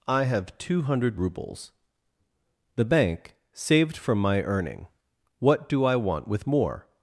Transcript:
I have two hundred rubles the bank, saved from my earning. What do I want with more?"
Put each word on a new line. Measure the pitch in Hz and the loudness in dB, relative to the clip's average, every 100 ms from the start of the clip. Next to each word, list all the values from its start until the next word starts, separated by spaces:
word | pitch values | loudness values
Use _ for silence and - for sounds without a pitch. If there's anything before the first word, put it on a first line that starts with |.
| - | 0
I | 131 | 0
have | 131 113 92 - | 2 0 -2 -12
two | - 180 | -2 -2
hundred | 143 135 123 92 | 0 0 0 0
rubles | 90 - - - - _ _ _ _ _ _ _ _ _ _ | -4 -4 -10 -12 -16 _ _ _ _ _ _ _ _ _ _
the | - | -4
bank, | 113 160 98 82 - _ _ | 2 2 2 -2 -10 _ _
saved | - - 156 160 170 | -14 2 4 4 -2
from | - 104 | -2 0
my | 98 98 | 2 0
earning. | 82 98 80 50 - _ _ _ _ _ | 0 -2 -4 -8 -18 _ _ _ _ _
What | 127 151 - | 2 2 0
do | 139 | 0
I | 131 | 2
want | 127 101 78 62 | 2 0 -4 -2
with | 104 - | -4 0
more?" | 143 92 57 - _ | 0 0 -4 -14 _